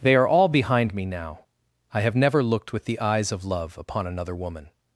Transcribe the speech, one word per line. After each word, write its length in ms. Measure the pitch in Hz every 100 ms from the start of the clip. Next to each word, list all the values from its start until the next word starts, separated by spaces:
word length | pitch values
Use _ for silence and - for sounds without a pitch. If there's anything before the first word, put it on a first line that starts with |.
They 140 | 131
are 120 | 131 127
all 200 | 165 190
behind 460 | 147 117 123 113
me 120 | 98
now, 400 | 95 90 80 78 _ _ _ _ _
I 80 | 110
have 140 | 113
never 260 | 120 139 147
looked 320 | 117 110 -
with 120 | 110
the 140 | - 113
eyes 320 | 107 107 104
of 140 | 98
love 320 | 95 90 82 -
upon 300 | - 110 90
another 280 | 90 87
woman. 340 | 90 87 82 73 _ _